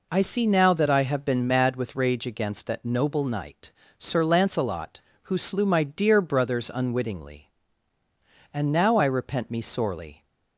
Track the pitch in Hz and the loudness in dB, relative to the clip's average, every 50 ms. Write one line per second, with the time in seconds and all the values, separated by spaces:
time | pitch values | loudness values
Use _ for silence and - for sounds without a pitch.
0 | _ _ 165 190 196 - - 247 233 214 196 185 185 185 180 156 156 143 143 139 | _ _ 0 0 0 0 0 0 0 2 4 6 6 6 6 4 2 4 4 2
1 | 135 127 147 139 143 143 131 127 123 127 127 131 127 131 127 127 123 - - 131 | 2 2 -2 -2 0 0 0 0 2 2 2 4 4 2 2 -2 -6 -6 -2 -2
2 | 131 127 127 117 - 123 107 - 110 104 104 - - - 113 - - 117 120 123 | 0 0 0 -2 -4 -10 -6 -4 -4 -4 -4 -6 -6 -8 -8 -6 -4 -2 0 0
3 | 139 151 143 151 143 131 117 98 73 73 - _ - - _ _ _ _ _ _ | 0 0 0 -2 -2 -2 -4 -6 -6 -10 -16 _ -20 -20 _ _ _ _ _ _
4 | - - - 170 165 160 170 175 190 196 - 175 139 113 92 82 78 - _ - | -12 -2 0 0 2 4 4 2 2 2 0 -2 -2 -2 -4 -6 -8 -10 _ -20
5 | _ _ _ _ _ - 190 - - - - 190 208 196 185 160 156 139 147 - | _ _ _ _ _ -6 -4 -4 -4 -4 -2 -2 0 2 2 0 0 -2 -4 -2
6 | 202 214 220 208 185 151 143 131 127 113 123 120 117 - - 127 127 123 117 123 | 2 4 4 2 2 2 0 0 2 0 -2 -4 -4 -6 -4 -4 -2 -2 -2 -2
7 | 123 120 98 85 73 73 76 76 _ _ _ _ _ _ _ _ _ _ _ _ | -4 -4 -6 -10 -12 -16 -18 -20 _ _ _ _ _ _ _ _ _ _ _ _
8 | _ _ _ _ _ _ _ _ _ _ - 143 147 147 147 165 185 214 233 214 | _ _ _ _ _ _ _ _ _ _ -4 -2 0 0 2 2 2 4 4 4
9 | 151 139 131 131 - - 139 127 110 _ 120 117 113 - - - 117 101 90 82 | 2 2 0 -2 -4 -2 -6 -6 -4 _ -6 -8 -6 -6 -4 -2 -2 -2 -4 -6
10 | 85 76 73 _ _ _ _ _ _ _ _ | -10 -14 -16 _ _ _ _ _ _ _ _